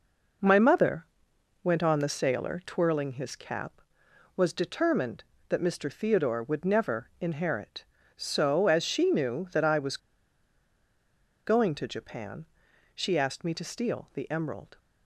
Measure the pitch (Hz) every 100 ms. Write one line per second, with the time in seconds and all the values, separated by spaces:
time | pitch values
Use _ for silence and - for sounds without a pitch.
0 | _ _ _ _ 196 196 240 339 165 165
1 | - _ _ _ _ _ 180 165 165 151
2 | 143 - 143 123 - 180 - - 170 151
3 | 143 123 135 - - 110 - _ _ _
4 | _ _ _ - 180 - 135 - 339 254
5 | 123 - _ _ _ 165 175 - 147 -
6 | 220 202 139 117 117 151 180 208 208 113
7 | - _ 175 147 170 117 - - _ _
8 | _ _ - - 147 151 196 160 - -
9 | 370 247 127 127 185 160 156 156 139 -
10 | _ _ _ _ _ _ _ _ _ _
11 | _ _ _ _ - 226 214 147 135 113
12 | - 123 101 117 160 _ _ _ _ -
13 | - 165 135 - 175 165 175 - 233 131
14 | - - - 160 151 101 - - _ _